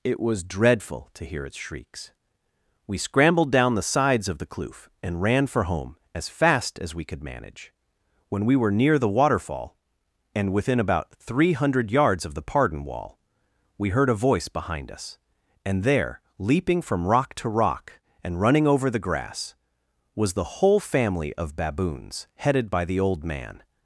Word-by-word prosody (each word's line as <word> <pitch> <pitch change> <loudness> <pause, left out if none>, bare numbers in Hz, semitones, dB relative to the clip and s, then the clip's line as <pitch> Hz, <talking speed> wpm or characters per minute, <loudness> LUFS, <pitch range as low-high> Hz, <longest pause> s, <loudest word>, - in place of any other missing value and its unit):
It 125 - -2
was 110 -5 -2
dreadful 105 +5 +1
to - - -13
hear 70 -2 -8
its 70 - -14
shrieks. - - -12 0.8
"We 100 - -5
scrambled 160 - +4
down 125 -2 +5
the 95 - -2
sides 135 -7 +2
of 95 -6 -5
the - - -9
kloof - - -12
and 85 -1 -6
ran 125 +7 +3
for 120 -4 -1
home 75 -8 -6 0.2
as - - -6
fast - - +2
as 85 -3 -9
we 85 -2 -8
could 70 - -12
manage. 65 -4 -14 0.6
When 100 +1 -2
we 135 - +5
were 115 -6 +2
near 135 +9 +4
the 110 -7 0
waterfall, - - +1 0.6
and 100 -2 -1
within 120 +6 +1
about 110 - -1
three 155 +9 +1
hundred 135 -8 0
yards 135 - +3
of - - -10
the - - -9
pardon 75 -2 0
wall, 65 -2 -12 0.6
we 100 0 -2
heard 135 +6 +3
a 115 -5 0
voice - - +2
behind 75 -6 -8
us, - - -13 0.4
and 95 -1 -2
there, 115 - +1 0.2
leaping 175 - +1
from 95 - -3
rock 125 +6 +2
to 120 - -5
rock, 110 0 -1 0.2
and 90 +1 -6
running 145 +8 +5
over 140 -2 +3
the 120 -5 -4
grass, - - -5 0.6
was 105 -4 -1
the - - -6
whole 200 +2 +6
family 100 - -1
of 80 -4 -7
baboons 80 -2 -6
headed 135 -7 0
by 90 -1 0
the 95 +2 -3
old 95 -5 -1
man. 70 -7 -9
105 Hz, 175 wpm, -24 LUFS, 85-135 Hz, 0.8 s, whole